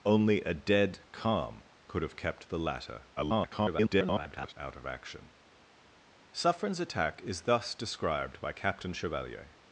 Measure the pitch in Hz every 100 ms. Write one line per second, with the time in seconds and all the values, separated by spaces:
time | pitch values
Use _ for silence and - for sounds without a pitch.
0 | 104 107 107 104 - 80 - 101 101 -
1 | - - 117 101 62 57 - - - 92
2 | 78 - 85 - - 82 80 64 - 55
3 | - - 73 110 90 - 107 82 110 -
4 | 92 92 69 67 69 - 69 67 64 64
5 | - - - - - - - - - -
6 | - - - - 170 175 208 180 170 107
7 | 78 - - 90 - 120 - - 113 -
8 | 87 76 65 - 71 - 98 92 92 82
9 | 90 73 64 57 - - -